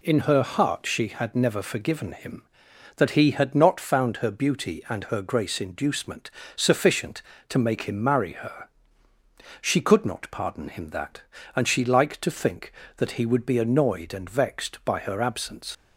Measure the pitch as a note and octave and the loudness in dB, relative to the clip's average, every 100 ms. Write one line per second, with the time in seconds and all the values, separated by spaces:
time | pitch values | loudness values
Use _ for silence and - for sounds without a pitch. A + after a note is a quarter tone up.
0 | - D#3 C3 C#3 C3 - D#3 E2+ - - | 2 2 4 4 4 2 0 0 -4 -4
1 | A2 - A#2 B2 B2 G#2 - G#2 G#2 D#3+ | -4 -4 -4 0 0 0 -6 -6 -4 -4
2 | F#2 - - - _ _ _ - - - | -6 -10 -14 -14 _ _ _ -20 -20 0
3 | C#3+ - D3+ C3 C3+ C#3+ E3+ - - C3+ | 4 6 4 4 2 6 6 4 0 2
4 | B2+ G2+ A2+ G2+ C#3 C3 - D#2 - A2 | 2 0 -4 -2 -2 -2 -6 -8 -6 -8
5 | F#2 A2 F#2 B2 F#2+ - G2 F2 C#3+ C3+ | -4 -6 -2 -2 -2 -6 -8 -4 -2 -2
6 | - - - - - - - - F#3 - | -8 -14 -16 -20 -16 -2 2 6 4 2
7 | - - - - _ C#3 A#2 A2+ - G2+ | -6 -14 -18 -20 _ 0 2 -2 -4 -2
8 | B2 C#3 F#2+ - - - - _ _ _ | 2 2 0 -8 -14 -14 -20 _ _ _
9 | _ _ _ _ - - - D#3 - G#3+ | _ _ _ _ -20 -10 0 0 6 4
10 | G#2 - - - F#2 - D2 - D#2+ D#2+ | 4 -8 -12 -6 -6 -6 -12 -10 -8 -6
11 | D2+ - _ - - - B2 - B2 B2+ | -8 -12 _ -20 -6 -2 0 0 4 4
12 | D3 - - - A2 F2 - - - - | 4 0 -6 -2 -2 -2 -16 -20 -20 -4
13 | B2 - A#2 B2 A2+ A#2+ A#2 C3+ C3 F#2 | -4 -2 0 0 2 0 4 4 4 0
14 | E2 G2 F#2 B2+ A#2+ - - - - F#2 | -8 -10 -4 0 0 -2 -10 -6 -4 -2
15 | - G2 B2 A2 - - - - _ | -4 -2 -2 -4 -10 -12 -14 -16 _